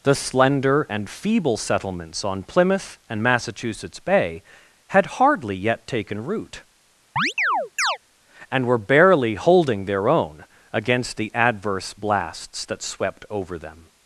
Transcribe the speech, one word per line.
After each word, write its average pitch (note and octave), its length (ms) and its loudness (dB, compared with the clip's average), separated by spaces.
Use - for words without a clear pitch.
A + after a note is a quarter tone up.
The C#3 120 6
slender C3+ 720 2
and G#2 180 -4
feeble F3 500 -2
settlements F#2 680 -4
on F#2+ 160 -4
Plymouth F#3 560 0
and G#2+ 140 -6
Massachusetts A#2 800 -2
Bay G#2 420 0
had - 340 2
hardly G3 340 2
yet G#2 300 -2
taken G#2+ 400 -6
root, E3 380 -8
and B2+ 160 0
were B2 120 2
barely C#3 560 4
holding C3 500 2
their G2 240 0
own F2+ 360 0
against A#2+ 440 -2
the A2 160 -6
adverse G#2 600 0
blasts G2+ 720 -4
that - 160 -8
swept - 480 -6
over F2+ 300 -6
them. D#2+ 300 -16